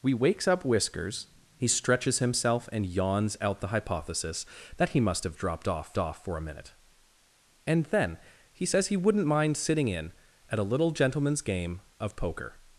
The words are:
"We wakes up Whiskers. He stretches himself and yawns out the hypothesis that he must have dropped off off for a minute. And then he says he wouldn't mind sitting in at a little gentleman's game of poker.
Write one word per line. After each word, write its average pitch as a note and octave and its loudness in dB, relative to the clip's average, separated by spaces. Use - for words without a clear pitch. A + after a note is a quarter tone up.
"We C3+ 2
wakes C3 2
up F#3 2
Whiskers. G2+ 0
He B2 0
stretches B2+ 2
himself A#2+ 0
and G#2+ -2
yawns F#2+ 0
out G2+ -2
the G2 -6
hypothesis E2+ -4
that F3 2
he - 2
must G2+ 2
have D#2+ -6
dropped E2+ -4
off E2 -4
off D#2+ -4
for F2 -6
a D#2 -6
minute. D2+ -12
And D#3+ 2
then G#2+ 0
he - -4
says F#3+ 2
he G3+ 0
wouldn't G3+ 4
mind D3+ 2
sitting D3+ 0
in E2 -4
at G#2+ -2
a G2+ 0
little D#3+ 2
gentleman's C#3+ 2
game F2 -4
of G#2+ -6
poker. D2+ -6